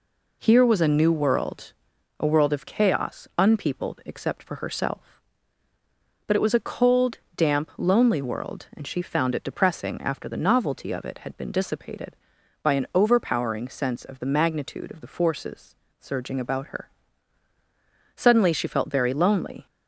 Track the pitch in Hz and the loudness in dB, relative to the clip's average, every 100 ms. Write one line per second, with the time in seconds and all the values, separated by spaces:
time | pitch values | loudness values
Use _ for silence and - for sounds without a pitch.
0 | _ _ _ _ - 233 247 196 156 147 | _ _ _ _ 4 6 6 4 4 4
1 | 160 160 143 123 - - - _ _ _ | 2 2 0 0 -2 -8 -18 _ _ _
2 | _ _ 151 156 147 147 - - 208 139 | _ _ 0 2 2 0 -6 0 2 2
3 | - - - - 202 226 147 - 101 - | -4 -8 -8 2 4 4 0 -2 -6 -6
4 | - - - - - 147 - - - - | -14 -6 -6 -6 -10 -10 -8 -4 -4 -4
5 | _ _ _ _ _ _ _ _ _ _ | _ _ _ _ _ _ _ _ _ _
6 | _ _ - - 214 233 - - 247 247 | _ _ -2 0 2 0 -2 2 4 4
7 | 254 - _ - 151 143 151 - 175 208 | 0 -4 _ -2 2 2 -2 -4 2 4
8 | 247 160 127 104 - - - - - 175 | 4 2 -2 -4 -6 -10 -12 -14 -6 -6
9 | - 160 127 127 - - 185 - 98 92 | -2 0 0 -2 -6 0 0 0 -8 -4
10 | 113 139 - 113 165 247 190 - - 90 | -6 -6 -6 -2 0 0 0 -6 -6 -6
11 | 62 - - - 131 185 190 151 - - | -8 -10 -14 -10 -4 -4 -4 -8 -8 -10
12 | - _ _ _ _ _ 156 139 - 185 | -12 _ _ _ _ _ 0 0 0 0
13 | 208 240 - 123 120 110 127 - 131 120 | 2 2 0 -2 -2 -4 -8 -4 -4 -4
14 | - 131 135 147 165 156 135 - - 160 | -10 -8 -2 0 0 -2 -8 -10 -12 -14
15 | - - 170 - - - - _ _ _ | -16 0 0 0 -10 -12 -20 _ _ _
16 | - 135 127 131 127 135 147 - - _ | -8 -8 -4 -6 -4 -4 -6 -14 -14 _
17 | _ _ _ _ _ _ _ _ _ _ | _ _ _ _ _ _ _ _ _ _
18 | _ - 240 226 190 156 151 143 - 135 | _ 2 4 6 4 0 -2 -2 -2 0
19 | 123 139 185 202 - - - _ | 0 0 2 2 -2 -12 -18 _